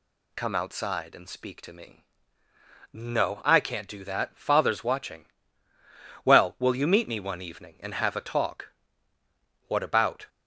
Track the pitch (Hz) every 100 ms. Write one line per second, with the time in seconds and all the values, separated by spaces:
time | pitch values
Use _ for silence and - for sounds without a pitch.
0 | _ _ _ - 117 95 92 - 104 90
1 | 82 87 90 - 107 90 - 87 65 -
2 | _ _ _ _ _ _ - - - 113
3 | 117 120 92 101 - 160 - 113 104 101
4 | 95 95 120 _ - 147 123 104 117 135
5 | - 80 _ _ _ _ _ _ _ -
6 | - - - 135 92 - 127 127 147 208
7 | 160 110 95 90 90 82 87 90 104 101
8 | 107 104 - 147 110 - - _ _ _
9 | _ _ _ _ _ _ _ 104 92 113
10 | 104 - - _